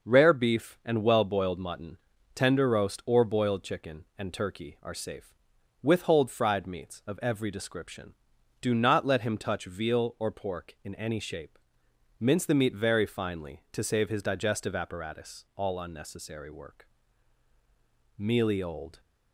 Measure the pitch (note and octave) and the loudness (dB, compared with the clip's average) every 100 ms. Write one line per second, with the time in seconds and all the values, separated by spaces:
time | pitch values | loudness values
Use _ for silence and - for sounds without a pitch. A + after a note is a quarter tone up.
0 | A2 B2+ D#3+ C#3 A#2 A2+ - - - A2+ | 8 10 10 6 2 2 -2 -14 -4 0
1 | G#2+ A2+ G2 G2 F#2 F2+ F2+ D2 E2 - | 4 4 4 0 0 -2 -6 -8 -12 -18
2 | _ _ _ - C3 C3+ C3+ G#2+ G2+ - | _ _ _ 0 2 4 4 2 2 -4
3 | - A#2+ A2+ G#2+ G#2 G2 - F2+ E2+ D#2 | 2 4 4 2 0 -2 -6 -10 -10 -16
4 | - - F#2+ E2+ G2+ - D2 E2+ - E2+ | -18 -10 -10 -4 -6 -6 -16 -14 -12 -10
5 | - C#2 - _ _ _ _ _ C3 F3 | -10 -12 -16 _ _ _ _ _ 2 2
6 | - D#3 C3 - A2+ G2+ F2+ F2+ - - | 6 4 4 0 0 0 -4 -12 -14 -16
7 | - G2+ B2 G#2 G#2+ F#2+ - F2 D#2+ - | -12 -6 -4 -4 -6 -8 -10 -12 -14 -16
8 | B1+ - _ _ _ _ B2+ A#2 A#2+ D3+ | -18 -20 _ _ _ _ 0 2 4 4
9 | C3 C3 A#2 G#2+ - G2+ F#2+ F#2 A2+ A#2+ | 4 0 0 -4 -2 -4 -6 -4 0 0
10 | A#2 - A2 - G2+ F2 - _ G2 G2 | -2 -4 -6 -4 -8 -8 -12 _ -14 -8
11 | A2 A2 - E2+ D2+ _ _ _ _ _ | -6 -6 -6 -10 -12 _ _ _ _ _
12 | _ _ A#2 F3 - C#3+ C3 G2+ A2+ A2+ | _ _ 2 2 4 4 4 2 2 4
13 | G2+ - F2+ E2+ D2 C#2+ _ - A2 A2+ | 2 -2 -6 -6 -12 -16 _ -8 -2 0
14 | G2+ G#2+ G2+ F#2+ G#2+ G2+ G#2+ F#2 E2+ E2+ | 0 -2 -2 -2 -2 -2 -4 -6 -6 -8
15 | D#2+ D#2 - - _ - G2 F2+ F2 D#2 | -10 -12 -16 -20 _ -6 -4 -4 -8 -12
16 | D#2 E2+ - D#2 D2 D2+ C#2+ - - _ | -14 -14 -14 -14 -14 -16 -18 -20 -20 _
17 | _ _ _ _ _ _ _ _ _ _ | _ _ _ _ _ _ _ _ _ _
18 | _ - G#2 A#2+ A2 G2+ F2 D2+ D#2 - | _ -6 0 2 2 0 -4 -8 -12 -18
19 | _ _ _ | _ _ _